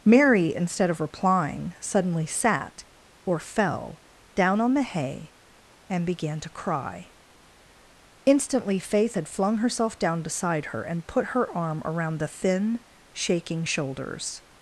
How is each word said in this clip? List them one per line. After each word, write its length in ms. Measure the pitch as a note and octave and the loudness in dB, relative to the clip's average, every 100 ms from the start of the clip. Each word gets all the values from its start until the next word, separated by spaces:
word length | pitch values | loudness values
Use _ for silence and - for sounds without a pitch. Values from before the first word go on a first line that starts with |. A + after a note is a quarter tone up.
Mary, 500 | G#3+ A#3+ C#4+ G#3+ E3 | 8 8 8 6 4
instead 340 | - F3 - F#3 | 0 -4 0 0
of 100 | D#3 | 0
replying, 720 | D3+ - F#3+ F#3 D3+ C#3 D3 - | -4 0 2 2 0 -6 -8 -8
suddenly 460 | - G#3 F3+ E3 | -2 0 0 -2
sat, 580 | D#3+ - A#3 D#3+ - - - - - - | -2 0 0 0 -4 -14 -20 -20 -20 -8
or 140 | - E3 | -2 -2
fell, 600 | - - F#3+ B2+ - - - - - | -2 0 0 -2 -8 -14 -20 -20 -6
down 240 | - F#3 G#3 | 2 2 4
on 140 | A#3 | 2
the 100 | C#4 | 2
hay 480 | B3 E3+ C3+ - D#3 - - - - - - | 0 -2 -4 -6 -14 -20 -20 -20 -20 -20 -6
and 160 | F3+ | -2
began 340 | E3+ F3+ D#3 D#3 | -2 -2 -4 -6
to 100 | E3 | -10
cry. 600 | - - D3+ B2+ F2 F3 - - - - - - - - - - - | -8 -4 -4 -4 -10 -16 -20 -20 -20 -20 -20 -20 -20 -20 -20 -20 2
Instantly 540 | - C#4+ - B3+ G3+ F#3+ | 6 6 4 -2 0 -2
Faith 360 | - G#3 A3+ | 0 2 2
had 140 | F#3 D#3 | -2 -6
flung 300 | - G3 A3 | -2 0 2
herself 400 | A#3+ - A3+ - | 0 0 -2 0
down 240 | F3+ E3 | 0 0
beside 440 | D#3+ - F3 D#3+ D3 | -4 -4 -2 -2 -2
her 160 | A3 | -8
and 260 | - E3+ - | -6 -6 -2
put 180 | B3+ B3 | -2 0
her 240 | B3+ A3+ | -2 -2
arm 300 | F3+ E3 D#3 | -2 -4 -4
around 340 | - E3 D#3+ D#3+ | -4 -2 -4 -4
the 100 | D3+ | -6
thin, 520 | - F#3+ F#3 G#3+ A#3 - - - | -2 0 2 0 -2 -8 -20 -18
shaking 540 | - - F3 - E3 | -8 0 0 -2 -4
shoulders. 800 | E3 - C3+ C3+ - - - - - - | -2 -2 -4 -6 -10 -8 -10 -12 -18 -20